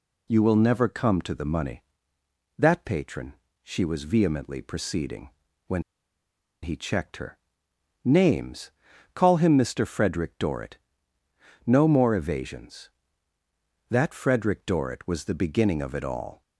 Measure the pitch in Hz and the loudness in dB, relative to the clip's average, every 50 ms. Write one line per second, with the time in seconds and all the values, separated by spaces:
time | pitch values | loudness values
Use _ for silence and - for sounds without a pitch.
0 | _ _ _ _ _ _ 113 110 107 113 110 107 110 117 123 107 123 104 _ - | _ _ _ _ _ _ 2 4 4 6 4 4 4 4 2 2 0 -2 _ -2
1 | - 117 98 85 - - 82 - 76 73 80 82 73 65 58 - _ _ _ _ | 0 0 0 0 -2 -4 -8 -6 -4 -2 -2 -2 -2 -4 -8 -12 _ _ _ _
2 | _ _ _ _ _ _ _ _ _ _ _ - 143 156 170 - _ - 107 76 | _ _ _ _ _ _ _ _ _ _ _ 2 2 2 2 2 _ -6 -4 -4
3 | 67 - - 69 62 67 - _ _ _ _ _ _ - - - 95 78 82 73 | -6 -8 -12 -12 -12 -12 -16 _ _ _ _ _ _ -8 -2 -2 -2 -2 -2 -4
4 | 71 76 101 113 101 85 76 73 67 - 69 65 - - - 82 - - - 87 | -4 0 2 2 2 2 0 -4 -6 -8 -12 -12 -10 -10 -10 -8 -8 -6 -4 -4
5 | 71 64 - 52 58 - _ _ _ _ _ _ _ _ 92 90 82 _ _ _ | -4 -6 -8 -12 -14 -18 _ _ _ _ _ _ _ _ -4 -4 -4 _ _ _
6 | _ _ _ _ _ _ _ _ _ _ _ _ - 80 80 76 - - - 95 | _ _ _ _ _ _ _ _ _ _ _ _ -8 -8 -8 -8 -6 -4 -4 -4
7 | - _ - - 64 - - _ _ _ _ _ _ _ _ _ _ _ _ _ | -4 _ -12 -14 -14 -14 -14 _ _ _ _ _ _ _ _ _ _ _ _ _
8 | _ 123 139 180 190 165 104 67 62 64 - - - - _ _ _ _ _ - | _ 2 4 4 4 4 2 0 -4 -10 -14 -16 -18 -20 _ _ _ _ _ -20
9 | _ _ _ - 185 180 180 156 175 170 151 135 123 - - - 110 - - - | _ _ _ 2 4 4 4 6 4 6 6 6 4 2 0 -4 -4 -4 0 0
10 | 110 95 80 82 82 - _ _ - 78 67 58 55 - - _ _ _ _ _ | 0 0 0 -2 -6 -6 _ _ -4 -4 -4 -6 -8 -12 -18 _ _ _ _ _
11 | _ _ _ _ _ _ _ _ _ - _ _ _ 120 120 139 156 160 151 131 | _ _ _ _ _ _ _ _ _ -20 _ _ _ 2 4 4 6 4 4 4
12 | 127 117 110 95 73 82 78 65 64 - 67 58 58 - - - - _ _ _ | 4 2 0 0 -2 -2 -4 -4 -6 -10 -12 -16 -16 -20 -20 -20 -20 _ _ _
13 | _ _ _ _ _ _ _ _ _ _ _ _ _ _ _ _ _ _ 107 120 | _ _ _ _ _ _ _ _ _ _ _ _ _ _ _ _ _ _ 0 0
14 | 147 - - - - 135 131 117 104 107 92 _ _ - 95 80 69 64 64 - | 0 0 -4 -4 0 0 0 2 2 -2 -2 _ _ -2 -2 -2 -2 -4 -8 -10
15 | - - 87 80 - - 90 78 95 80 73 113 113 104 85 76 69 65 67 69 | -6 -6 -6 -4 -4 -6 -4 -2 -4 -2 2 2 2 2 2 -2 -4 -4 -6 -6
16 | 67 67 62 60 52 - - _ _ _ _ | -6 -6 -8 -8 -10 -12 -16 _ _ _ _